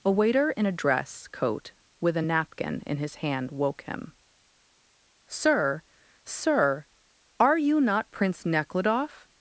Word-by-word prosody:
A 195 - +4
waiter 230 +9 +4
in 215 - -1
a 195 - +1
dress 140 -7 -1
coat - - -4 0.3
with 170 0 +1
a - - +1
napkin 160 0 -2
in 145 - -3
his 150 +1 -6
hand 135 -4 -3
woke 140 -1 -2
him. - - -10 1.1
"Sir, 170 - +2 0.4
sir, 150 - +1 0.5
are 265 +8 +7
you 300 -1 +3
not 220 -4 +2
Prince 190 -3 -2
Nekhludoff? 185 - 0
180 Hz, 135 wpm, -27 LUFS, 150-240 Hz, 1.1 s, are